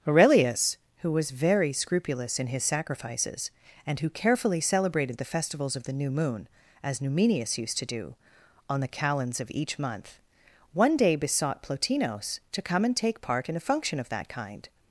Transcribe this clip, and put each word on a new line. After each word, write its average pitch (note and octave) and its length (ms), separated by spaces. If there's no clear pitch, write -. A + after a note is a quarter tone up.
Aurelius, D#3+ 680
who E3+ 120
was D#3 180
very D#3 420
scrupulous C3 680
in C3 80
his B2+ 160
sacrifices, - 880
and D3 140
who D#3 100
carefully A3 500
celebrated D#3 580
the C3+ 80
Festivals C#3+ 500
of B2+ 80
the C3+ 100
New C#3 160
Moon C3 380
(as C#3 200
Numenius C#3+ 580
used A2+ 180
to - 80
do?) A2 300
(on C#3 120
the C3+ 80
Calends C#3 520
of B2 120
each - 260
month), A#2 400
one B3+ 240
day F#3 180
besought D3 460
Plotinos C#3 800
to - 120
come F3+ 200
and B3 140
take A3+ 240
part B2 260
in D#3+ 80
a E3 120
function C#4+ 320
of B2 100
that G#2 180
kind. G#2 420